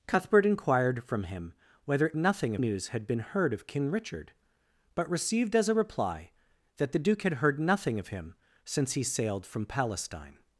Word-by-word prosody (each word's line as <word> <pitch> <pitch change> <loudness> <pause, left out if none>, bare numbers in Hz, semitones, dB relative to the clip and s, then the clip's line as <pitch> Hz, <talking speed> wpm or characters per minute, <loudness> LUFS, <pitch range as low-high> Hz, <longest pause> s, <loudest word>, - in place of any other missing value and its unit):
Cuthbert 200 +2 +5
inquired 125 - +2
from 115 -5 -4
him 85 -1 -10 0.3
whether 150 +2 +2
nothing 180 - +1
news 105 -6 -1
had 115 -4 -6
been 115 0 -1
heard 160 - 0
of - - -9
King 140 -1 -2
Richard? 225 +4 -5 0.6
but 170 -2 -1
received 225 +6 0
as 220 -1 +5
a 220 - +3
reply 90 - -2 0.5
that 145 -2 -1
the - - +2
duke 205 +5 +2
had 190 -5 +1
heard 150 -1 +2
nothing 180 - +1
of 90 - -10
him 85 -5 -10 0.3
since 135 -3 -1
he 135 - -1
sailed 110 -7 -1
from 110 +1 -6
Palestine. 85 - -4
140 Hz, 175 wpm, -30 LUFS, -, 0.6 s, Cuthbert